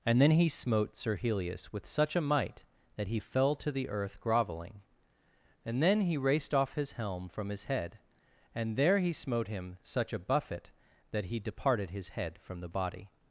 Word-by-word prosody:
And 115 +2 +6
then 145 +3 +9
he 165 +1 +6
smote 110 -7 +2
Sir 110 -4 -1
Helius 100 -6 -2
with 105 -3 -7
such 150 +1 +2
a 175 - +4
might 145 -4 0 0.3
that 105 -2 -4
he 110 +2 -1
fell 135 +6 +2
to 150 +1 -3
the 135 -1 -3
earth 100 -3 -4
grovelling; 105 -4 -1 0.8
and 115 +4 -2
then 200 +6 +6
he 175 -5 +1
raced 140 +2 +2
off 135 -1 +3
his 145 -2 -2
helm 95 -6 -5
from 100 +3 -6
his 100 0 -5
head, 130 -11 -3 0.6
and 110 -1 -2
there 170 - +5
he 175 -2 +1
smote 120 -6 -1
him 90 -3 -7
such - - -1
a - - -3
buffet - - -2 0.4
that 105 -2 -2
he 115 +5 -4
departed 105 -3 -1
his 95 -1 -6
head - - -6
from 90 -1 -10
the 90 - -7
body. 95 +2 -5
115 Hz, 195 wpm, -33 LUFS, 100-140 Hz, 0.8 s, then